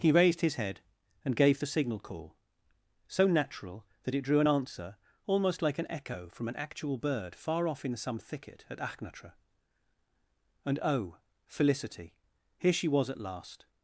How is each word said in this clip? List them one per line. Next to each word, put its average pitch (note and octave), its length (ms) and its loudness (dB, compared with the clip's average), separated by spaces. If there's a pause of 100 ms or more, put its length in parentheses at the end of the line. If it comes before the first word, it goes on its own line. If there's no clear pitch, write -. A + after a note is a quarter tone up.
He D#3+ 100 6
raised E3+ 300 6
his D#3+ 140 0
head G2+ 260 -4 (420)
and B2+ 120 0
gave C#3 240 6
the D3 80 -4
signal B2 320 -2
call, D#2+ 360 -12 (720)
so G3 200 4
natural C#3 580 -2 (160)
that B2+ 140 -4
it C#3 80 0
drew C#3+ 160 4
an D3+ 80 6
answer C3 500 0 (300)
almost F#3+ 360 2
like D3+ 160 0
an F3 140 -6
echo F#2 380 -10
from A#2 180 -6
an A#2+ 80 -6
actual C#3+ 400 -6
bird A2+ 400 -4
far E3+ 320 -2
off D3 160 -6
in B2 140 -2
some A#2 200 -6
thicket - 520 -12
at A#2+ 100 -10
Achnatra. - 540 -10 (1300)
And C#3 180 0
oh! A2+ 360 -2 (280)
felicity; C3+ 680 -2 (440)
here F3+ 140 4
she F3 160 -2
was C3+ 220 2
at C3 100 -8
last! F#2 460 -10 (180)